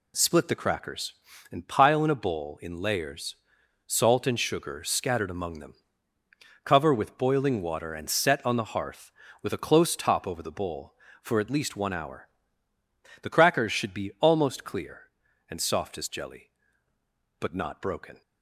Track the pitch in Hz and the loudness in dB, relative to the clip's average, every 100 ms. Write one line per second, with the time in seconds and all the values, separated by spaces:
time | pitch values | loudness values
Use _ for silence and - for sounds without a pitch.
0 | _ - - 170 - - 101 80 - 65 | _ -2 2 2 2 -2 0 -2 -6 -10
1 | - _ _ - - - - - 139 156 | -10 _ _ -20 -12 -12 -4 6 6 6
2 | 156 131 101 80 73 78 87 85 104 98 | 2 0 -2 -2 -6 -12 -12 -6 -2 -2
3 | 76 80 - - _ _ _ _ _ - | -4 -10 -12 -14 _ _ _ _ _ 2
4 | 110 123 135 117 - 90 - 71 - - | 4 4 0 -2 -4 -6 -10 -10 -4 -4
5 | 135 120 98 90 87 80 69 - _ _ | -2 -2 -2 -4 -8 -8 -16 -20 _ _
6 | _ _ _ _ - _ - 139 156 120 | _ _ _ _ -20 _ 2 4 4 2
7 | - - 127 135 139 117 85 80 82 78 | -2 -2 0 2 0 -2 -2 -4 -6 -10
8 | 73 - - 143 123 120 107 92 73 - | -4 0 2 0 0 -2 -2 -6 -6 -10
9 | - _ - - 104 - - 156 170 - | -20 _ -20 -10 -6 -6 6 6 6 0
10 | - 87 - 85 80 76 95 73 73 _ | 2 2 0 -8 -10 -6 -6 -6 -12 _
11 | - - - 110 107 143 135 104 98 90 | -20 -20 -2 0 0 -2 -4 -4 -4 -4
12 | 71 65 - _ _ _ _ _ _ _ | -8 -14 -20 _ _ _ _ _ _ _
13 | - - 104 - 165 151 110 - 104 95 | -20 -14 0 6 6 6 -2 -2 -6 -6
14 | 98 - 156 160 139 - - 98 69 - | -10 4 4 6 2 -2 -8 -8 -8 -16
15 | _ _ _ _ _ 85 - 98 80 - | _ _ _ _ _ -6 0 0 -2 -8
16 | - - 67 65 _ _ _ _ _ _ | -10 -8 -10 -14 _ _ _ _ _ _
17 | _ _ _ _ 101 92 78 - 98 80 | _ _ _ _ -6 -4 -6 -6 -6 -6
18 | - - _ _ | -10 -20 _ _